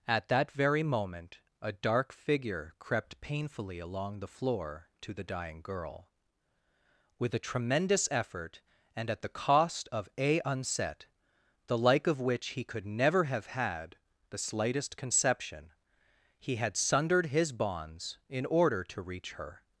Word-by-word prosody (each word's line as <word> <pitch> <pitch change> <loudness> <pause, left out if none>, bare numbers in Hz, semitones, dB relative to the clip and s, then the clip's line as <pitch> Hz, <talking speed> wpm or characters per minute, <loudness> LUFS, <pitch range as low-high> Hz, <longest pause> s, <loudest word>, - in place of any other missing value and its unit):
At - - +2
that - - +4
very 140 +2 +3
moment 95 - -3 0.2
a 105 - -3
dark 110 +6 +1
figure 110 - -2
crept - - -3
painfully 145 -11 -6
along 95 +4 -7
the 100 - -8
floor 95 - -4
to - - -9
the - - -8
dying 85 -4 -7
girl. 90 -2 -9 1.1
With 120 -1 -1
a 115 - -3
tremendous 155 +11 +3
effort, - - -4 0.3
and 115 +1 -5
at 110 - -2
the 110 - -6
cost 150 +8 +4
of 110 -5 -4
a 145 +5 +4
unset 130 -2 -2 0.6
the 120 - +1
like 125 +7 +6
of 160 -5 +3
which 125 -1 0
he 130 -3 -5
could 110 -3 -8
never 135 - +4
have 135 -3 -3
had. 100 -10 -4 0.4
the - - -7
slightest 120 +6 -1
conception, 80 - +2 0.7
he 130 - -3
had 110 -4 -1
sundered 165 - +4
his 160 +1 +2
bonds 85 -8 -5
in 130 0 -4
order 165 - +4
to 100 - -10
reach 90 -1 -9
her. - - -11
120 Hz, 150 wpm, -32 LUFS, 95-140 Hz, 1.1 s, like